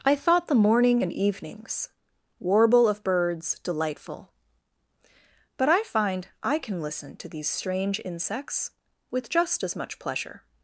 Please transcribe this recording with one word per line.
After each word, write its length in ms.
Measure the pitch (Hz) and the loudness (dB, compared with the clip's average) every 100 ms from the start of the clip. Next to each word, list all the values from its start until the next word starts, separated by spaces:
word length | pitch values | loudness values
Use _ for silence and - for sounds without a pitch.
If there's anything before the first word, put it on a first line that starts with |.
I 120 | 277 | 2
thought 320 | 285 - 349 - | 2 4 2 4
the 80 | |
morning 480 | 254 208 233 247 240 | 4 6 4 4 2
and 100 | - | 0
evenings 760 | - 202 196 156 - - - - _ _ _ _ _ | 0 0 -2 -10 -12 -12 -10 -10 _ _ _ _ _
warble 480 | 175 202 226 240 233 | 2 4 6 6 4
of 160 | 208 | 2
birds 560 | 196 180 175 170 - - | 0 0 0 -2 -6 -8
delightful; 720 | - 156 156 147 - 156 190 _ _ _ _ _ _ _ _ _ _ _ _ - | -4 -2 -2 -4 -12 -14 -14 _ _ _ _ _ _ _ _ _ _ _ _ -2
but 100 | 262 | 2
I 160 | 370 | 2
find 440 | 440 220 208 185 - _ | 2 0 0 -2 -6 _
I 160 | 226 311 | -2 -2
can 240 | 233 180 | -2 -4
listen 360 | 151 - 139 - | -4 -8 -12 -12
to 100 | - | -10
these 220 | 156 147 | -6 -6
strange 500 | - 190 185 196 196 185 | -6 -4 -2 -2 -2 -6
insects 680 | 170 - 233 285 - - _ _ _ _ | -8 -6 -8 -6 -8 -10 _ _ _ _
with 180 | 254 254 | -6 0
just 320 | 339 339 - | 0 0 -4
as 140 | 180 - | -6 -6
much 240 | 139 - | -8 -8
pleasure. 440 | 147 131 - - _ _ | -6 -6 -8 -14 _ _